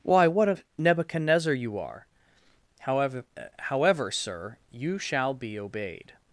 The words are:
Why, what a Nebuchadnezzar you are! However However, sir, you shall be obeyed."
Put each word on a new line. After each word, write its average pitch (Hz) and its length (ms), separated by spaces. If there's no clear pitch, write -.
Why, 180 240
what 202 220
a 185 80
Nebuchadnezzar 160 720
you 120 240
are! 64 300
However 131 480
However, 143 540
sir, 98 460
you 147 260
shall 135 380
be 113 240
obeyed." 101 540